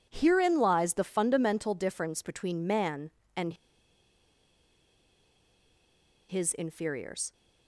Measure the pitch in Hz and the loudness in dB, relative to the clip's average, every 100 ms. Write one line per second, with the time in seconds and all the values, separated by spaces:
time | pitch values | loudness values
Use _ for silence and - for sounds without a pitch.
0 | _ - 311 370 359 330 214 170 175 - | _ 2 4 4 4 4 4 4 2 0
1 | 190 - 226 262 233 208 220 185 185 - | -2 0 2 4 2 0 -2 -2 -2 -2
2 | 165 160 - - 185 170 170 214 180 143 | -6 -6 -8 -8 -4 -4 0 0 0 -4
3 | 151 _ _ - 170 170 _ _ _ _ | -10 _ _ -6 -6 -6 _ _ _ _
4 | _ _ _ _ _ _ _ _ _ _ | _ _ _ _ _ _ _ _ _ _
5 | _ _ _ _ _ _ _ _ _ _ | _ _ _ _ _ _ _ _ _ _
6 | _ _ _ 185 170 - 165 - 160 135 | _ _ _ -2 -2 -2 -8 -4 -6 -6
7 | - - - _ _ _ | -8 -10 -10 _ _ _